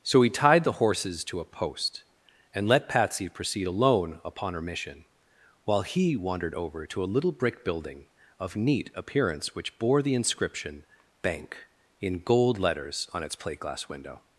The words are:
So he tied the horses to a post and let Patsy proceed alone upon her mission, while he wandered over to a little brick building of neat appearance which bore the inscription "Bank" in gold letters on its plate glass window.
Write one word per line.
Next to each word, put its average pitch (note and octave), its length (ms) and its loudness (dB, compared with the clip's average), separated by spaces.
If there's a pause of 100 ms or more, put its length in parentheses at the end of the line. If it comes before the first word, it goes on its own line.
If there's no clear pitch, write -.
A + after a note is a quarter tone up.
So - 180 6
he A#2+ 80 6
tied D3 340 6
the C#3 100 0
horses G2 520 0
to F2+ 140 -6
a E2 60 -6
post - 580 -6 (500)
and G2+ 140 -2
let C3 220 4
Patsy G#2 400 0
proceed - 360 -4
alone F#2 580 2
upon F2+ 300 -6
her E2 80 -6
mission, E2 440 -10 (600)
while G2+ 160 4
he E3+ 340 0
wandered F2+ 400 -2
over D#2+ 320 -6
to F#2+ 160 -4
a F#2+ 100 -2
little D#3+ 180 0
brick - 320 -4
building D#2 440 -6 (320)
of F#2 160 -6
neat A2+ 400 0
appearance F2+ 580 -4
which - 240 -10
bore C3+ 240 4
the C3+ 140 0
inscription E2 720 -4 (360)
"Bank" E2 360 -4 (420)
in F#2 200 -2
gold A#2+ 380 4
letters D2+ 560 -2
on E2 100 -4
its D2+ 120 -8
plate D2+ 240 -8
glass C#2+ 300 -8
window. C#2 320 -12 (160)